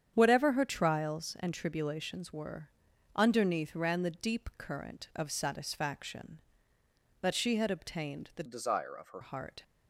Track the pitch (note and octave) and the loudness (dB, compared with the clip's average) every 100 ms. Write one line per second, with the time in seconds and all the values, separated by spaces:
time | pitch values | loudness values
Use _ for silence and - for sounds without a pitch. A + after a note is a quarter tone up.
0 | _ - A3+ B3 D4 B3+ C4 - E3 D#3 | _ 6 8 8 6 4 0 2 2 2
1 | D#3 D#3 E3 - F3 - E3 D#3+ D3+ D3+ | 0 -4 -8 -6 -6 -2 -4 -2 -2 -4
2 | - F#3 E3+ D3+ D3+ - D3+ _ _ _ | -8 -10 -10 -10 -8 -10 -12 _ _ _
3 | _ - A3 A3+ G3 E3+ D3+ D#3+ E3 F3 | _ 4 6 6 4 2 -2 -2 0 2
4 | F3+ E3 A3 A#3 - - - D#3 - - | 0 -2 -4 -2 -6 -12 -10 -8 -8 -12
5 | - - D3+ - D3 C#3+ D3 - D3 C#3 | -12 -6 -4 -2 -4 -4 -8 -4 -4 -4
6 | - - - D#3+ _ _ _ _ _ _ | -10 -12 -14 -18 _ _ _ _ _ _
7 | _ _ F#3 - A#3+ A3 A3 F3 - E3 | _ _ 0 0 0 2 0 -2 -4 -6
8 | D3+ C#3+ C#3+ - C#3 A#2 A#2+ G2 C2+ - | -6 -8 -12 -10 -10 -4 0 0 -2 -12
9 | - F#2+ - C3+ D3 - _ _ | -14 -14 -10 -10 -10 -14 _ _